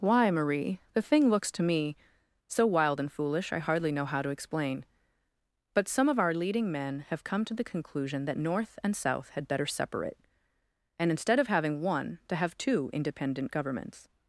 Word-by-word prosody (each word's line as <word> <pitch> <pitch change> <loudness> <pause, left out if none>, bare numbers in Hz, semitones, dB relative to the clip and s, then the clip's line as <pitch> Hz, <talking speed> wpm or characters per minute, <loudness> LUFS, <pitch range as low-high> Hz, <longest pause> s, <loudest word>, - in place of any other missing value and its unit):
"Why, 225 +2 +6
Marie, 150 +2 0
the 225 - +3
thing 295 +4 +6
looks 210 -2 +2
to 200 - -3
me 155 -3 +1 0.5
so 255 -7 +4
wild 155 -8 +4
and 140 +1 -3
foolish 150 +6 -2
I - - 0
hardly 160 0 +1
know 140 -1 -1
how 140 -1 -1
to 140 - -2
explain. 140 -1 -3 0.9
But 205 -1 +4
some 265 +5 +4
of 295 - +2
our 175 -6 +4
leading 200 +5 0
men 140 -1 -4
have 165 -2 -4
come 200 +3 -1
to 225 - -6
the 245 - -2
conclusion 145 - -5
that 150 -2 -2
North 185 +8 -2
and 205 0 +1
South 135 -7 -1
had 140 0 -7
better 145 +1 -1
separate, - - -3 0.8
and 170 0 +2
instead 220 +9 +3
of 285 -5 +4
having 155 -5 +1
one 185 -2 -1
to 180 - 0
have 175 -1 -1
two 190 - +1
independent 140 -2 -3
governments. 140 -4 -5
160 Hz, 190 wpm, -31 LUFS, 145-205 Hz, 0.9 s, Why